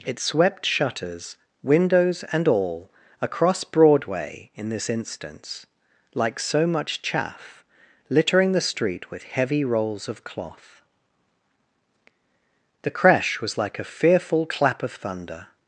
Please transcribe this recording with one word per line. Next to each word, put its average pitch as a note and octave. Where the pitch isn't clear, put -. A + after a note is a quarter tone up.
It B2
swept -
shutters, F2+
windows, F3+
and D#3+
all, F#2
across E3+
Broadway, B2
in G#2+
this G#2+
instance, -
like A#2
so D#3
much E3
chaff, -
littering F#3
the F#3
street -
with F#2
heavy C#3
rolls A2
of A2
cloth. -
The -
crash -
was A2
like G#2
a A2+
fearful E3
clap C#3
of B2
thunder. F2+